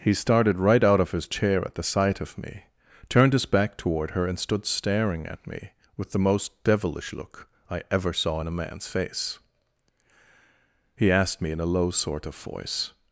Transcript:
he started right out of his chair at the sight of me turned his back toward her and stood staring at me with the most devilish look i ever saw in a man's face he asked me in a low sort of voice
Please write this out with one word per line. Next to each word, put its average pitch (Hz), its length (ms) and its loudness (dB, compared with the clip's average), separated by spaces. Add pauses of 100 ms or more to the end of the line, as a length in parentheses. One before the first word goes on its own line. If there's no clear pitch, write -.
he 104 120 4
started 110 420 2
right 104 260 4
out 101 160 6
of 90 120 2
his 82 160 -4
chair 98 360 0
at - 120 -8
the 87 80 -6
sight 98 380 0
of - 140 -10
me - 280 -14 (440)
turned 131 260 6
his 127 120 0
back 101 320 0
toward 78 340 -2
her 90 140 0
and 90 140 -4
stood - 260 -2
staring 98 600 -2
at - 180 -14
me - 280 -12 (220)
with - 160 -8
the 98 140 2
most - 380 0
devilish 92 500 0
look - 340 -14 (220)
i 87 220 -6
ever 90 220 0
saw 80 260 -2
in 80 80 -4
a 85 140 -4
man's - 260 -8
face - 540 -6 (1600)
he 98 160 4
asked 92 300 2
me 82 80 -2
in 80 100 -4
a 85 140 -2
low 90 160 2
sort 76 380 -4
of 73 80 -12
voice - 560 -10 (200)